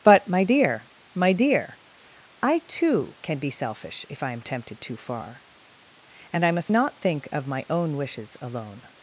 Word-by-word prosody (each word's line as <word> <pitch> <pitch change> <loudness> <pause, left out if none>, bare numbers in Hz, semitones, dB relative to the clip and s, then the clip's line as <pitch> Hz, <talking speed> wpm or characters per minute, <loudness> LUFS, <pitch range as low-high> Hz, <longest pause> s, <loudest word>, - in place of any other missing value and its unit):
But, 205 -2 +10
my 185 0 +3
dear! 260 +7 +3 0.3
my 185 -1 +4
dear! 255 +8 +2 0.6
I 320 +3 +3
too 320 -9 +1
can 155 -3 -3
be 140 0 -4
selfish - - -5
if - - -10
I 130 - -2
am 120 -1 -8
tempted 120 0 -7
too - - -4
far; - - -10 0.9
and 170 0 +3
I 170 - +5
must 175 +4 0
not 245 +6 +3
think 160 -8 -1
of 140 -2 -4
my 130 -1 -4
own 165 -3 0
wishes 125 -6 -6
alone. 120 -2 -10
170 Hz, 175 wpm, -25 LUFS, 130-210 Hz, 0.9 s, But